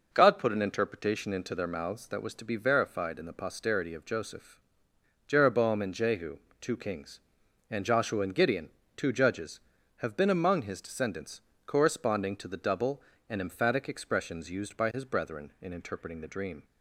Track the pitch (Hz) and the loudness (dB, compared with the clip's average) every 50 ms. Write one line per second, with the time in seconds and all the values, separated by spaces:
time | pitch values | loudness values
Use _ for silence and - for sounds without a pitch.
0 | _ _ _ - 143 202 202 - - 120 104 107 104 98 - - 101 - - - | _ _ _ 8 8 8 8 6 0 0 2 2 0 0 2 0 0 -2 -2 -2
1 | - 107 107 - - 107 98 92 90 - - 87 90 85 87 82 82 87 107 117 | -2 -2 0 0 -2 -4 -4 -4 -4 -6 -4 -4 -4 -2 -2 -4 -4 -4 -6 -8
2 | - - 104 104 104 110 - - 110 107 117 104 98 127 143 135 107 - - 95 | -10 -8 -8 -6 -6 -8 -10 -10 -6 -6 -6 0 2 4 4 4 2 0 -2 -4
3 | 87 82 80 76 80 85 - - 98 90 - - - 113 107 98 87 85 82 78 | -4 -4 -6 -8 -12 -12 -10 -8 -8 -8 -8 -4 -2 0 0 0 -2 -4 -8 -10
4 | - - 113 113 104 - - 82 - - - _ _ _ _ _ _ _ _ _ | -8 -6 -6 -6 -6 -8 -12 -16 -18 -20 -20 _ _ _ _ _ _ _ _ _
5 | _ _ _ _ _ - 139 147 143 131 104 120 117 113 110 104 104 95 87 - | _ _ _ _ _ 2 6 6 6 6 6 6 4 4 2 0 -2 -4 -2 0
6 | 113 113 113 90 85 76 80 - _ _ _ _ - - 120 113 - 104 92 73 | 0 0 0 0 -4 -10 -10 -12 _ _ _ _ -4 -4 -4 -4 -4 -6 -6 -8
7 | 69 - - - _ _ _ _ _ _ _ _ _ _ 110 104 95 - 117 117 | -10 -16 -20 -20 _ _ _ _ _ _ _ _ _ _ -6 -4 2 2 2 2
8 | 110 - 117 104 98 95 95 151 185 156 104 87 76 - _ _ _ _ _ - | 2 2 0 0 0 0 4 4 4 4 4 -2 -4 -12 _ _ _ _ _ -2
9 | - 139 107 - 135 123 104 - 80 73 - - _ _ _ _ _ _ _ _ | -2 -2 4 4 4 4 4 0 -10 -12 -14 -18 _ _ _ _ _ _ _ _
10 | - 117 104 - 190 202 190 170 165 180 196 170 113 101 95 - - - - - | -6 -4 0 2 2 4 4 4 4 4 2 2 0 -6 -8 -10 -10 -14 -4 -2
11 | 135 113 85 80 73 - - - _ _ _ _ _ - - 143 147 160 - - | -2 -2 -2 -6 -10 -12 -16 -18 _ _ _ _ _ 0 2 4 4 4 2 2
12 | - 117 107 104 98 98 101 - - 95 92 87 - 104 98 90 117 131 143 - | 0 0 2 2 0 -2 -4 -6 -8 -10 -10 -4 0 0 0 2 0 -2 -2 -6
13 | - - _ _ _ _ 113 98 92 87 - - 117 117 120 135 - - 139 - | -12 -20 _ _ _ _ -6 -4 -4 -6 -2 2 2 2 2 0 -2 -4 -10 -10
14 | - _ 113 95 - - 87 82 80 85 90 95 104 - - - 110 110 107 131 | -4 _ -2 -2 -2 -4 -8 -10 -8 -8 -6 -6 -6 -8 -4 -2 -2 -2 -2 -6
15 | 131 127 - 95 80 - 80 73 73 71 _ _ - 95 87 87 - - - 87 | -6 -2 -2 -2 -2 -2 -8 -10 -10 -14 _ _ -12 -10 -10 -10 -8 -10 -10 -8
16 | - 82 82 80 78 76 - 95 98 95 82 71 - _ _ _ | -8 -10 -10 -10 -10 -10 -8 -6 -6 -6 -8 -12 -16 _ _ _